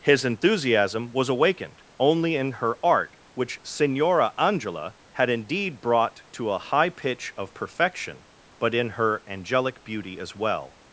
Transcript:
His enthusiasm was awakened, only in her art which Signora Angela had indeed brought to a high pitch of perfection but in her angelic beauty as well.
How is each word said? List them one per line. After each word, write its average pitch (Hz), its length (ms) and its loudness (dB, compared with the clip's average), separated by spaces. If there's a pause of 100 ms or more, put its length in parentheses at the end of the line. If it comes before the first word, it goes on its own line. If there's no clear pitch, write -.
His 139 240 4
enthusiasm 120 840 2
was 127 180 0
awakened, 139 540 0 (160)
only 165 360 2
in 135 180 -2
her 117 300 -2
art 131 340 2 (180)
which 123 280 -4
Signora 143 760 2
Angela 107 580 -2 (180)
had 127 160 2
indeed 127 500 -4
brought 117 440 2 (100)
to 113 160 -4
a 98 80 0
high 151 320 0
pitch - 480 -6
of 98 180 -10
perfection - 720 -4 (340)
but 117 160 0
in 120 160 -2
her 110 360 0
angelic 110 560 -4
beauty 95 360 -10
as 92 160 -12
well. 92 440 -4 (140)